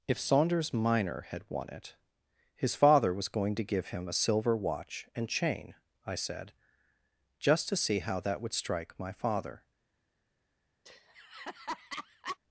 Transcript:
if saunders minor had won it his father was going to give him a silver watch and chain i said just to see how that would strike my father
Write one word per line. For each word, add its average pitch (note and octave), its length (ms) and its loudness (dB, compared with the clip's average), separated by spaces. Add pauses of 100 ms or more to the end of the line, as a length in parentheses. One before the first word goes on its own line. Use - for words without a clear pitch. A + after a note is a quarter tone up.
if B2+ 120 0
saunders D#3+ 540 2
minor A2 540 0
had - 220 -10
won C2+ 200 -4
it - 260 -14 (600)
his - 200 -2
father C#3 380 8
was G2 140 -4
going G#2 280 0
to A2 80 -2
give G2 240 0
him F2+ 200 -6
a F2+ 60 -6
silver A2+ 420 2
watch E2+ 600 -4
and A#2 140 -4
chain F#2 460 -2 (300)
i G2 100 -4
said F2+ 380 -8 (840)
just - 300 2
to G3+ 60 0
see G#2 240 0
how F#2 220 -2
that F#2 200 -2
would A2+ 120 -6
strike - 460 -4
my F#2 120 -6
father G2+ 540 -4 (2750)